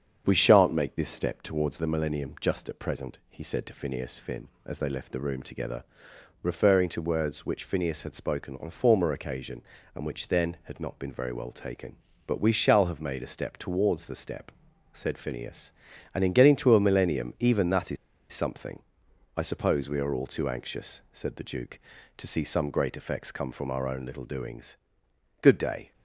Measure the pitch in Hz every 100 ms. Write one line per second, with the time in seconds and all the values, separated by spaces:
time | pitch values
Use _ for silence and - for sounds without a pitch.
0 | _ _ - 98 - 104 87 80 73 -
1 | 78 - 65 - - 78 76 - 80 80
2 | 78 73 69 73 90 80 - - - 65
3 | 65 - _ - - 64 - - 69 64
4 | 64 - - 58 57 _ - 73 71 67
5 | - 65 71 65 - 62 58 60 - _
6 | - - - _ 87 - 104 95 90 -
7 | 82 80 78 - - - - 92 85 78
8 | 78 - - 73 - 67 82 - 123 107
9 | 85 71 78 67 64 58 - - - -
10 | 76 71 - 90 85 85 - 69 80 -
11 | 69 64 62 60 60 - 64 60 - -
12 | _ _ - 76 107 110 - 110 90 73
13 | 76 67 - - 62 - - 90 104 82
14 | - 65 - 55 - _ - _ _ -
15 | 82 71 - 62 57 - - _ - -
16 | - - 95 90 139 139 127 110 101 95
17 | 90 69 60 - 120 107 87 92 - -
18 | _ _ _ - 71 - 52 - _ _
19 | _ _ _ - 85 - 98 76 67 71
20 | 71 65 65 - 71 62 - 58 - -
21 | _ - 65 58 - 67 60 - - -
22 | - - - 85 73 87 73 80 69 69
23 | - 71 - - 67 64 67 65 65 65
24 | 64 65 62 67 58 57 - - _ _
25 | _ _ _ _ 143 - 73 50 - _